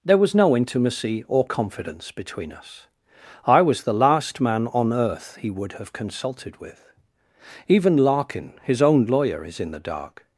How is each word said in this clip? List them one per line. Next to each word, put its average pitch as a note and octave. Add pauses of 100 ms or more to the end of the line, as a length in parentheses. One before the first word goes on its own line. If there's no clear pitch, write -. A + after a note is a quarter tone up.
There F#3+
was G3
no F#3
intimacy A#2+
or C3
confidence -
between E2+
us. - (580)
I C3
was D#3
the A2+
last C#3
man A2+
on A#2+
earth A2+
he A2
would G2
have -
consulted G#2+
with. - (840)
Even F#3
Larkin, C3+ (100)
his B2+
own C#3+
lawyer, A2+
is E2+
in E2
the D2
dark. D2+ (120)